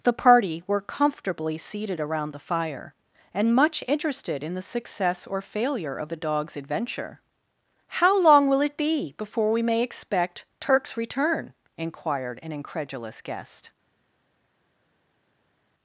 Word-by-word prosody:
The 245 - +4
party 230 -10 +6
were 205 +1 0
comfortably 190 - -1
seated 200 +1 -6
around 150 0 -2
the 145 - -12
fire, 165 -3 -4 0.4
and 215 +4 +3
much 300 +6 +4
interested 275 - -1
in 165 +4 -5
the 185 - -5
success 185 -5 -3
or 195 0 -3
failure 210 - -3
of 155 - -6
the 165 - -6
dog's 155 -1 -3
adventure. 145 - -5 0.7
"How 380 +3 +5
long 290 -4 +9
will 275 +1 +4
it 290 0 -1
be 300 - 0
before 215 0 0
we 230 +1 +2
may 230 0 +2
expect 185 -7 -2
Turk's 265 -2 +2
return?" 275 +8 -1 0.2
inquired 140 -6 -4
an 160 -1 -9
incredulous 140 -6 -8
guest. - - -11
200 Hz, 135 wpm, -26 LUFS, 160-255 Hz, 0.7 s, long